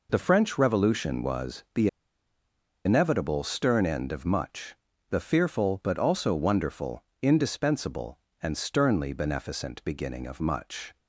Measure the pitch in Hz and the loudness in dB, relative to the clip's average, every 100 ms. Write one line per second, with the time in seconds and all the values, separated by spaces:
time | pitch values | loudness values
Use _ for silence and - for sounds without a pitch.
0 | _ 107 - 190 220 - 135 107 104 117 | _ 0 4 4 4 2 4 6 4 2
1 | 78 62 64 64 64 - _ - 104 _ | -2 -2 -2 -2 -6 -10 _ 0 0 _
2 | _ _ _ _ _ _ _ _ 92 123 | _ _ _ _ _ _ _ _ 2 4
3 | 170 117 73 73 71 - 135 117 90 71 | 4 0 0 -2 -2 0 2 4 2 0
4 | 65 73 80 92 - - - - _ _ | -4 -4 -2 -2 -2 -10 -16 -18 _ _
5 | _ 90 - 160 175 - 98 95 - 85 | _ -4 0 0 0 0 -2 0 -2 0
6 | 127 185 120 80 85 101 76 - 67 60 | 0 0 0 0 2 2 -2 -4 -8 -8
7 | _ _ 135 156 135 - 143 151 85 64 | _ _ 2 2 2 -2 -2 -2 -4 -8
8 | 58 - _ _ 82 73 - 143 139 95 | -10 -12 _ _ -6 -4 -2 2 2 2
9 | 69 65 76 69 - 69 69 60 - 71 | 0 -4 -2 -2 -6 -8 -8 -8 -8 -6
10 | 69 62 62 65 80 73 - - - _ | -6 -6 -10 -4 -2 -2 -6 -14 -14 _